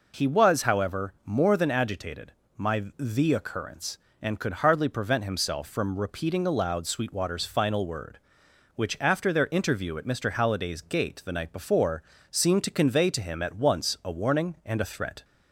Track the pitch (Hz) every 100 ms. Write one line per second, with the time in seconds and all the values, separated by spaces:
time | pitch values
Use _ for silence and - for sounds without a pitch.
0 | _ - 139 170 214 165 127 101 95 95
1 | 95 _ - 110 180 202 165 127 120 98
2 | 87 76 - _ _ - 104 110 101 -
3 | 131 110 160 120 - 90 76 - - -
4 | _ _ 110 107 113 85 151 156 151 117
5 | 101 131 101 90 - 73 73 - 101 95
6 | 101 - 160 180 180 135 87 87 85 -
7 | 110 95 90 85 - - 107 104 90 80
8 | - - _ _ _ _ _ - 110 -
9 | 139 185 196 160 139 175 180 110 90 78
10 | 113 123 110 90 117 104 90 80 - 170
11 | 104 - - 85 82 92 - 202 95 80
12 | _ - _ - 170 190 - - 143 127
13 | 180 127 87 82 85 87 139 90 - -
14 | 92 82 113 151 175 160 - 110 95 -
15 | - - _ _ _